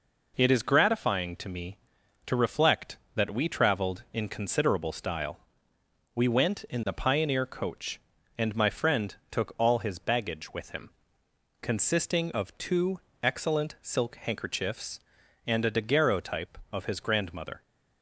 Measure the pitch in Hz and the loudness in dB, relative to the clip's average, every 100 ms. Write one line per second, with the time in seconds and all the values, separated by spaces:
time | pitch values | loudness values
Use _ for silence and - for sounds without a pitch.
0 | _ _ _ - 127 127 - 139 196 226 | _ _ _ 2 4 4 4 4 4 2
1 | - 98 90 85 98 90 87 90 _ _ | 0 0 -2 -6 -8 -6 -8 -12 _ _
2 | _ _ - 123 117 - 156 117 - - | _ _ -4 0 2 4 4 4 -4 -18
3 | _ - 101 107 160 - 110 95 95 92 | _ -2 -2 0 -4 2 2 4 0 -2
4 | - 113 107 - 101 - 151 95 80 - | -6 -6 -4 -4 -2 2 2 2 -2 -4
5 | - 82 73 - _ _ _ _ _ _ | -6 -4 -4 -6 _ _ _ _ _ _
6 | _ - 123 120 160 202 - 120 113 - | _ 0 2 4 2 -2 -6 -4 -4 0
7 | 131 143 156 135 131 - 95 - - - | 0 2 2 0 -2 -4 -6 -6 -10 -12
8 | _ _ _ - 113 107 104 - 160 135 | _ _ _ -4 -2 2 2 4 2 2
9 | 101 - _ - 107 - 117 120 101 87 | 0 -8 _ -2 -2 2 4 4 0 -4
10 | - 120 98 78 - 85 - 80 - _ | 0 0 0 -8 -8 -10 -8 -12 -12 _
11 | _ _ _ _ _ _ - 110 - 170 | _ _ _ _ _ _ -4 -2 0 0
12 | - 170 165 113 95 _ - 175 180 185 | 0 -2 -2 -4 -6 _ -2 0 0 -4
13 | _ _ 123 - - 151 151 - - - | _ _ -2 0 -2 -2 -2 -10 -4 -2
14 | 120 - - 110 - - 95 - - - | -2 -4 -6 -4 -4 -4 -4 -4 -10 -12
15 | _ _ _ _ - 113 113 110 110 147 | _ _ _ _ -2 0 2 0 2 2
16 | 147 95 - 85 85 - - 101 - 101 | 4 2 -2 -6 -6 -14 -8 -6 -4 -4
17 | - 107 92 85 78 - _ _ _ _ | 0 0 0 -8 -10 -12 _ _ _ _